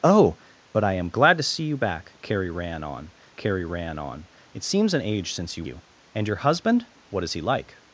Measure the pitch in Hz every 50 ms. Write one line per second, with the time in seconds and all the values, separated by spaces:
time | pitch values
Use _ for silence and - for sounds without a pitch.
0 | - 160 196 214 156 90 80 - - - - _ _ _ - 110 104 101 95 92
1 | 90 87 - 113 139 165 180 160 143 - - - 160 151 147 135 120 101 85 80
2 | - - - - - - 107 98 95 87 82 87 85 85 82 80 76 73 69 60
3 | 76 85 - - - - _ - - 110 98 92 87 80 87 87 85 82 80 76
4 | 73 69 62 73 80 - - - - _ - - - - - 196 220 214 175 143
5 | - 107 107 104 87 - - - 87 80 - 85 82 67 62 80 _ _ _ _
6 | _ _ _ 110 107 104 104 95 - 143 165 170 - 226 240 240 240 - _ -
7 | _ _ 101 95 87 80 - 85 76 107 135 117 - - - - _ _